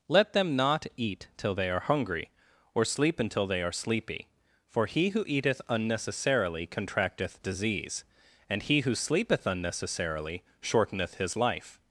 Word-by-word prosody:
Let 205 +3 +6
them 190 -8 +3
not 140 +4 +3
eat 110 -7 -4
till 100 -3 -1
they 95 -1 0
are 90 0 +1
hungry, 145 +1 0 0.4
or 115 - +3
sleep 145 +8 +2
until 105 -4 0
they 95 -2 0
are 85 0 -1
sleepy, 115 +5 -3 0.4
for - - +1
he 170 +5 +2
who 215 +1 0
eateth 140 -2 +1
unnecessarily 110 -6 +1
contracteth - - -2
disease, 95 -1 -2 0.5
and 100 +1 -1
he 145 0 +5
who 125 -4 +1
sleepeth 160 - +2
unnecessarily 85 -3 -3 0.2
shorteneth - - +1
his - - -2
life. - - -1
115 Hz, 145 wpm, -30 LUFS, 95-145 Hz, 0.5 s, Let